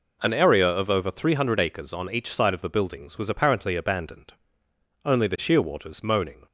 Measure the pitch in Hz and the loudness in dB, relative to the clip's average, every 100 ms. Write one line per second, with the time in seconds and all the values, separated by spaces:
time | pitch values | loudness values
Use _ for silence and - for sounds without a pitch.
0 | _ _ 110 117 175 107 90 87 98 98 | _ _ -2 4 6 6 4 2 0 0
1 | 92 - 160 143 135 104 85 - 76 87 | 0 -2 -2 0 0 0 0 -4 -10 -8
2 | 92 117 - - 107 92 90 107 92 - | -6 -6 -6 2 2 2 -2 -2 -2 -6
3 | 71 - 104 - 147 117 101 87 101 95 | -14 -8 -6 0 2 2 -2 -2 -2 -4
4 | 82 - - _ _ _ _ _ _ _ | -6 -14 -20 _ _ _ _ _ _ _
5 | 147 127 107 90 - 160 82 73 80 - | -2 2 2 -2 2 2 2 -8 -12 -8
6 | 107 107 82 - - | -2 0 -2 -8 -20